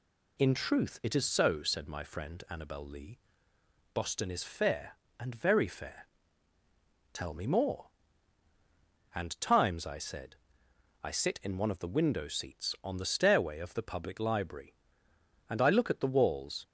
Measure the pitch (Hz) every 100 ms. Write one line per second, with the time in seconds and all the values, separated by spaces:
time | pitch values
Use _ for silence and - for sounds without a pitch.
0 | _ _ _ - 135 127 - 285 117 -
1 | 113 143 - - 147 78 71 - 76 76
2 | 76 - 76 87 - 82 73 73 73 71
3 | 76 120 _ _ _ _ _ _ _ 117
4 | - - 95 87 - - 208 80 - -
5 | _ - 127 113 175 214 110 - 76 -
6 | - _ _ _ _ _ _ _ _ _
7 | _ - 87 78 104 196 277 - - _
8 | _ _ _ _ _ _ _ _ _ _
9 | _ 87 87 - - 233 117 85 78 73
10 | - 73 64 - _ _ _ _ _ _
11 | 76 - 180 - 101 92 107 92 87 117
12 | 165 92 73 - 67 - - - 95 92
13 | 92 - 190 190 82 76 87 - - 87
14 | 82 - 110 110 87 73 67 _ _ _
15 | _ _ _ _ _ 113 131 208 233 -
16 | 135 131 110 69 67 - -